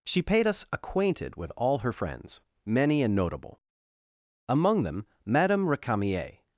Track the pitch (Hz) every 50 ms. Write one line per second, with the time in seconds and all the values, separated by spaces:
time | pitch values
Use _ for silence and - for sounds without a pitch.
0 | _ - - 185 170 - 202 220 226 214 202 - - _ - - - - - 185
1 | 196 196 160 - - 64 60 - 85 76 - - 117 127 143 131 - 123 107 -
2 | 101 78 65 60 - - - - _ _ _ _ _ 104 110 127 143 147 151 147
3 | 135 110 101 95 92 82 78 67 64 - - _ _ _ _ _ _ _ _ _
4 | _ _ _ _ _ _ _ _ _ - 127 151 170 196 220 202 117 80 76 95
5 | 104 _ _ _ _ 101 120 147 180 190 202 202 196 165 143 - - - 110 104
6 | 101 101 95 90 69 64 - _ _ _ _